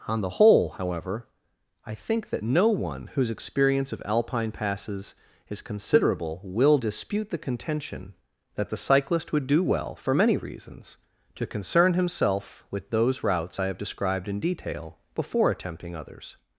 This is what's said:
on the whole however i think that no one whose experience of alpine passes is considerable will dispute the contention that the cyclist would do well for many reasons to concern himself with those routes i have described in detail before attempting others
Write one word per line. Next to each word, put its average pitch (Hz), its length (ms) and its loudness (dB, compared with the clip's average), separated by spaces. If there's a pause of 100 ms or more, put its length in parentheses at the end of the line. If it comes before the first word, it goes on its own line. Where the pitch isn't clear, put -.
on 110 140 0
the 95 80 -2
whole 135 420 6
however 90 560 -4 (580)
i 110 100 -8
think 220 340 -4
that 82 140 -4
no 151 260 4
one 82 380 -2
whose 123 220 0
experience 135 640 0
of 104 120 -8
alpine 113 460 0
passes 101 640 -4 (320)
is 104 140 -6
considerable 95 800 0
will 120 340 4
dispute 143 560 -2
the 151 80 -4
contention - 760 -6 (400)
that 104 140 -2
the 104 80 -4
cyclist 143 560 2
would 143 140 0
do 147 160 4
well 98 320 0
for - 200 -2
many 190 220 4
reasons - 600 -10 (380)
to 117 120 -4
concern 170 460 2
himself 135 800 0
with 101 200 -6
those 117 340 2
routes 90 380 0
i 95 80 0
have 95 100 -2
described 95 520 -4
in 101 100 -4
detail 80 580 -4 (160)
before 165 380 0
attempting 87 440 -6
others - 420 -12 (220)